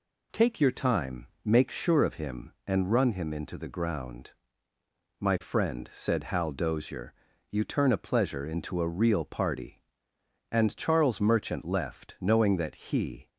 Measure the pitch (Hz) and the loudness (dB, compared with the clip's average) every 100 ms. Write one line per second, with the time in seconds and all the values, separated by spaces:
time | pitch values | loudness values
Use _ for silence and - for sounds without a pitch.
0 | _ _ _ - 233 - 139 - 127 104 | _ _ _ 2 2 4 2 4 0 0
1 | 67 64 64 _ 107 117 135 - - 160 | -2 -8 -12 _ 4 4 4 -2 2 2
2 | 98 - 76 64 58 _ - 95 92 117 | 2 0 -6 -6 -12 _ -2 0 2 2
3 | 131 92 80 76 73 78 73 87 85 76 | 2 0 -4 -4 -6 -8 -8 -4 -4 -4
4 | 64 60 - _ _ _ _ _ _ _ | -6 -12 -16 _ _ _ _ _ _ _
5 | _ _ 101 92 - 117 90 62 60 - | _ _ 0 0 0 -2 0 -4 -10 -6
6 | - 82 - 92 82 69 82 80 - 67 | -2 -2 -2 -2 -2 -2 -2 -2 -6 -10
7 | 62 _ _ _ _ 104 107 - 139 107 | -12 _ _ _ _ -4 -2 2 2 2
8 | - 123 95 71 71 82 - 87 85 85 | 0 0 0 -2 -4 -4 -2 -2 -2 2
9 | 117 95 76 - 92 64 58 _ _ _ | 2 2 -2 -2 -2 -2 -8 _ _ _
10 | _ _ _ _ _ 117 110 - - 160 | _ _ _ _ _ 0 2 0 0 2
11 | 143 107 104 113 - 76 80 95 65 - | 2 2 2 2 0 -6 -2 -2 -2 -10
12 | - - 92 113 104 92 78 - - 135 | -20 -4 2 4 4 2 -2 -6 -4 -2
13 | 78 60 - | -2 -6 -16